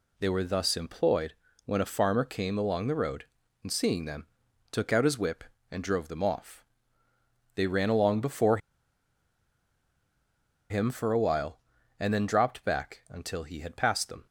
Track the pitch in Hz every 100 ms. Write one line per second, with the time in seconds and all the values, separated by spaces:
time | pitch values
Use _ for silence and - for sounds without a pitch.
0 | _ _ 98 92 90 95 - - 82 -
1 | 165 90 80 - _ _ - 101 95 -
2 | 98 110 131 - 95 101 104 87 113 156
3 | 85 69 - _ _ _ 95 - 233 95
4 | 78 73 - _ _ _ _ - 104 113
5 | 143 135 90 82 - _ _ 95 95 92
6 | 78 80 98 78 - - _ _ _ _
7 | _ _ _ _ _ - 95 95 101 113
8 | 104 107 - - 107 113 _ _ _ _
9 | _ _ _ _ _ _ _ _ _ _
10 | _ _ _ _ _ _ _ 107 113 -
11 | 113 117 104 76 73 - _ _ _ _
12 | 104 104 101 107 127 - - 71 71 -
13 | _ 90 - 87 78 78 82 - 120 101
14 | - - -